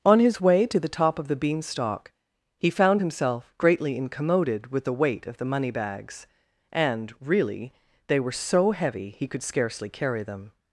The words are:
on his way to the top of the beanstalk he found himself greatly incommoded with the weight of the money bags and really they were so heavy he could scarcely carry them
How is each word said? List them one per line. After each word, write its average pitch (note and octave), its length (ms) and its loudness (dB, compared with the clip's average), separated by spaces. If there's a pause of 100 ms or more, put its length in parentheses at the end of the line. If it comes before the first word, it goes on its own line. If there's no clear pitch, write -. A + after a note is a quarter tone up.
on G#3+ 160 8
his A#3 220 4
way F#3 240 6
to - 140 0
the D#3 100 -2
top D#3+ 300 0
of D3 80 -8
the C#3+ 80 0
beanstalk D3 720 -4 (480)
he E3+ 140 0
found G3 300 4
himself C3+ 580 -4
greatly D#3 400 2
incommoded C3+ 720 -2
with C3+ 140 -4
the B2+ 80 -2
weight C3 340 0
of B2 100 -10
the B2+ 80 -6
money C3+ 260 -2
bags G#2+ 560 -8 (440)
and A#2 500 -2
really C3 520 -2 (340)
they C#3+ 120 2
were B2 140 -2
so F#3+ 400 0
heavy A#2 380 -4
he C3+ 180 -8
could C3 140 -8
scarcely A2+ 460 -4
carry A#2+ 360 -4
them G2+ 280 -12 (200)